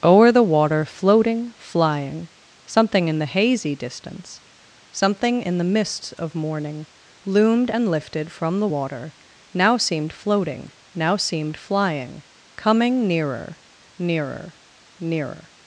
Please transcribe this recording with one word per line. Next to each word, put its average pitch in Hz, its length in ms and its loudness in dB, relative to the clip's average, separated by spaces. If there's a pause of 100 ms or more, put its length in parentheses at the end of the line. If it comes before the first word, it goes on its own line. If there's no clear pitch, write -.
O'er 202 280 8
the 240 120 4
water 156 400 2
floating, 226 720 2
flying, 156 680 -2 (380)
Something 208 420 2
in 156 120 0
the 156 60 -2
hazy 196 500 0
distance, - 680 -14 (500)
Something 240 500 0
in 180 160 -2
the 175 60 0
mists 196 480 -2
of 160 220 -8
morning, 151 520 -6 (380)
Loomed 226 480 2
and 226 180 0
lifted 156 400 -4
from 175 300 -4
the 208 80 -2
water, 143 480 -6 (400)
Now 202 240 4
seemed 156 360 -2
floating, 190 600 -4 (220)
now 170 220 2
seemed 156 400 -4
flying, 160 680 -4 (340)
Coming 233 500 2
nearer, 160 520 -2 (400)
nearer, 165 560 -4 (440)
nearer. 165 540 -6 (140)